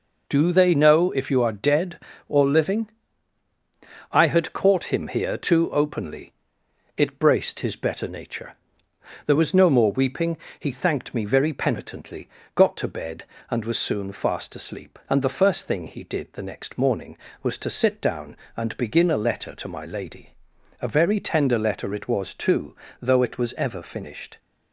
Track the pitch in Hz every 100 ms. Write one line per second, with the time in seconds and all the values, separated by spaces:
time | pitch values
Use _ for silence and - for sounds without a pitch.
0 | _ _ _ 139 170 175 180 147 151 160
1 | 175 135 - 131 117 104 143 147 180 -
2 | - - _ 147 139 151 151 214 220 _
3 | _ _ _ _ _ _ _ _ - -
4 | - 147 160 156 151 - 196 190 - 117
5 | 78 120 90 110 - 165 165 147 151 -
6 | 85 76 - _ _ _ _ _ _ -
7 | 147 _ 151 123 - - 113 - 110 -
8 | 95 87 78 - - - _ _ _ _
9 | - - - 147 160 185 185 131 107 104
10 | 135 - 170 160 - - 147 127 175 139
11 | - 127 104 135 156 - 151 98 - 82
12 | - 80 - - - - 185 - 101 92
13 | 82 80 - - - 117 107 113 - 104
14 | 98 95 110 90 - - - - 73 -
15 | _ 143 131 - 196 180 - 98 80 -
16 | 92 95 73 - 98 - - - 135 95
17 | - - - - 127 - 117 - 214 208
18 | 123 80 76 - - - 113 - 113 160
19 | 175 127 113 - - 73 98 82 80 101
20 | 92 - - _ - _ _ _ 120 147
21 | 170 214 - 160 139 117 107 101 104 101
22 | - 110 95 - - 147 76 - - -
23 | 123 127 123 - 120 - 135 98 - 107
24 | 82 - - - _ _ _